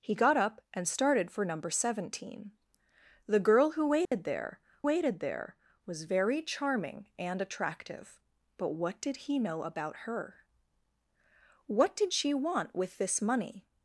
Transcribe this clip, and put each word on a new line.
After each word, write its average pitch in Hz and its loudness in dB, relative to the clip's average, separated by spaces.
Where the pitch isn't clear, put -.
He 214 0
got 269 6
up 220 0
and 180 -4
started 262 2
for 208 -2
number 160 -4
seventeen. 202 -4
The 208 4
girl 226 6
who 311 0
waited 294 2
there - -4
waited 294 2
there - -6
was 160 -8
very 202 2
charming 262 -4
and 180 -4
attractive - -8
but 180 -2
what 170 -2
did 277 -4
he 285 -2
know 165 -2
about 156 -6
her? - -8
What 247 4
did 381 2
she 285 0
want 285 0
with 180 -2
this - 0
money? 214 -2